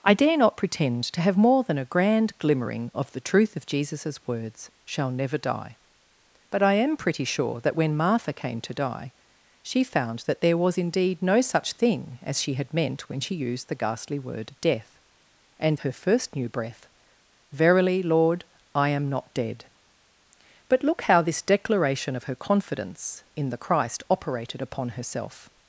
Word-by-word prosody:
"I 200 +1 +8
dare 310 +7 +5
not 220 -6 +5
pretend 140 -11 -1
to 175 - -2
have 200 +2 +3
more 250 +5 +7
than 165 -10 -1
a 135 - -3
grand 205 - +2
glimmering 120 -6 0
of 140 - -5
the 130 - -9
truth 210 +6 +3
of - - -9
Jesus' 145 0 -4
words 115 -3 -7
'shall 135 -4 -3
never 135 +3 -2
die;' - - -5 0.7
but 200 - +1
I 200 0 +7
am 260 +10 +2
pretty 160 - -2
sure 120 -2 -2
that - - 0
when 160 -2 +2
Martha 195 +10 +2
came - - -7
to - - -8
die, - - -5 0.5
she 255 - +1
found 120 - -2
that - - -2
there 170 0 +4
was 180 +1 +2
indeed 185 +1 0
no 190 +5 +5
such 260 +1 +1
thing 195 - 0
as 135 0 -1
she 140 - -2
had 140 +2 -6
meant 140 -4 -2
when 135 - -6
she 190 +8 -3
used 125 -5 -5
the - - -4
ghastly 110 +6 -4
word 125 -2 -9
death, 125 -10 -1 0.6
and 155 -2 +1
her 135 -2 -4
first 220 - 0
new 125 -4 -3
breath, 115 -1 -8 0.6
'Verily, 185 +5 +5
Lord, 165 +1 +3 0.3
I 145 0 +3
am 145 -1 0
not 130 -2 -5
dead.' 115 -2 -5 1.0
"But 255 0 +3
look 315 +4 +1
how 170 - +7
this 170 -1 -1
declaration 170 - +1
of 120 - -8
her 130 - -5
confidence 200 +8 -2
in 140 -4 -3
the 120 - -8
Christ 145 -10 0
operated 130 -9 -2
upon 130 -2 -6
herself. 120 - -8
155 Hz, 180 wpm, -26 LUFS, 130-190 Hz, 1.0 s, I